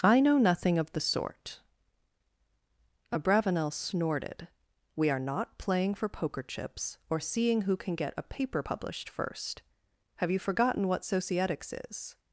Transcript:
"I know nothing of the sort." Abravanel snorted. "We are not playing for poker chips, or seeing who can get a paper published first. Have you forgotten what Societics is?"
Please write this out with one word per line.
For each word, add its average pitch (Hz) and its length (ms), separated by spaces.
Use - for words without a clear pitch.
"I 220 160
know 285 200
nothing 180 400
of 160 140
the - 60
sort." - 640
Abravanel 180 580
snorted. 165 760
"We 156 160
are 131 80
not 135 400
playing 190 340
for 202 160
poker - 320
chips, - 560
or 160 120
seeing 226 440
who 190 140
can 185 160
get 156 240
a - 60
paper 254 400
published - 480
first. - 540
Have 175 140
you 190 80
forgotten 208 480
what 185 180
Societics 185 680
is?" - 420